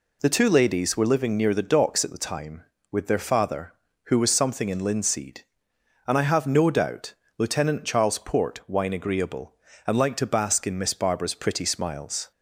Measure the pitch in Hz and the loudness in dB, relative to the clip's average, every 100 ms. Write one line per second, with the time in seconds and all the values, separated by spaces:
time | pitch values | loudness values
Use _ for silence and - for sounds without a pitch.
0 | _ _ 143 - 240 156 123 92 90 - | _ _ 0 4 6 6 6 2 -2 0
1 | 110 131 123 107 110 101 98 156 123 - | 2 2 0 0 2 0 2 2 2 -2
2 | - - - 80 76 80 - _ _ 104 | -6 -8 -8 -8 -10 -16 -20 _ _ -6
3 | 95 104 - 123 104 73 85 _ _ _ | -2 -4 2 0 2 -4 -10 _ _ _
4 | - 123 117 - 135 120 104 92 98 107 | 0 2 4 2 0 -2 -4 -2 -2 -2
5 | 98 - 67 - _ _ _ _ _ _ | -2 -4 -8 -18 _ _ _ _ _ _
6 | - 135 143 160 143 139 165 127 73 60 | -2 0 2 0 2 4 4 2 -2 -4
7 | - _ _ - 117 147 151 151 - 117 | -14 _ _ -4 -2 0 0 -2 -2 0
8 | 110 - - 123 73 - - 95 95 95 | 2 0 -2 -2 -2 -6 -4 -2 -2 -4
9 | 101 95 87 67 65 _ _ - - 113 | -2 -2 -2 -6 -12 _ _ -10 -2 0
10 | 135 123 123 110 104 - 104 92 95 - | 0 0 0 0 0 -2 -2 -4 -4 -2
11 | 95 87 85 - - - 87 - 87 73 | -2 0 -4 -2 -4 -2 -4 -4 -6 -6
12 | 73 - - _ | -8 -10 -10 _